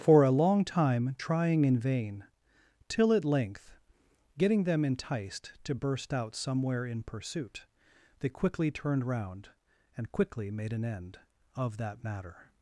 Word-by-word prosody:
For 155 -3 +10
a 130 - +6
long 185 +8 +5
time 135 -7 +2
trying 165 -2 +2
in 130 -2 +5
vain, 115 -5 -2 0.6
till 225 0 +4
at 210 -8 +4
length, 130 -10 -1 0.6
getting 200 +3 +4
them 160 -4 +2
enticed 130 - -5
to - - -3
burst 135 +2 -3
out 115 -4 -4
somewhere 130 -2 -1
in 115 -2 -6
pursuit, 110 - -9 0.5
they 135 - -1
quickly 170 -1 -1
turned 140 -2 -2
round, 100 -6 -5 0.5
and 115 -2 -8
quickly 115 - -2
made 105 +1 -6
an 115 0 -3
end, 95 -6 -8 0.4
of 125 -4 -4
that 115 0 -7
matter. 95 -5 -10
130 Hz, 145 wpm, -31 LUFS, 110-155 Hz, 0.6 s, For